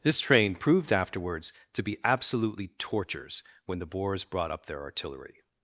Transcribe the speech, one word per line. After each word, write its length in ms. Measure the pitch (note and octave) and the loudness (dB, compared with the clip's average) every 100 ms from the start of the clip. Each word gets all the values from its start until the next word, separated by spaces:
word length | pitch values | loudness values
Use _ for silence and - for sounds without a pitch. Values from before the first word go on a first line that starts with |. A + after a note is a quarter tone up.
This 160 | D3 D#3 | 2 2
train 380 | - B2+ G#2 F#2 | 6 6 6 2
proved 380 | - F#3 D#3 | 4 4 4
afterwards 580 | G2 - G2 F2+ E2 - - _ | 2 2 -4 -6 -6 -8 -12 _
to 80 | - | -6
be 160 | G#2 G2+ A#2 | -4 0 2
absolutely 600 | B2+ - A#2+ A2 G#2 G2 _ | 2 2 0 -2 -4 -12 _
tortures 680 | - G#2+ F2+ D2 - - - _ - | -4 -4 -4 -10 -6 -8 -8 _ -8
when 140 | F2+ | -6
the 60 | E2 | -4
Boers 380 | F#2+ G2 F#2+ | -4 -2 -4
brought 280 | - F#2 E2 | -4 -2 -2
up 140 | D#2 - | -4 -8
their 160 | D2 | -10
artillery. 600 | C#2+ - D#2 C2+ C2 _ _ _ | -8 -8 -8 -10 -14 _ _ _